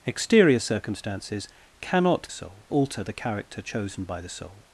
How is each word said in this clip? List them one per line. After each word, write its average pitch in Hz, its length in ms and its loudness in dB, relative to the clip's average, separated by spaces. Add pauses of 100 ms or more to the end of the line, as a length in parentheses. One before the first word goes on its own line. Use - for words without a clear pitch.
Exterior 151 540 6
circumstances 101 880 -6 (320)
cannot 180 500 2
soul - 380 -14
alter 139 360 0
the 113 100 -6
character 107 480 -6
chosen 98 440 -6
by 87 160 -8
the 87 80 -12
soul. 92 340 -14 (100)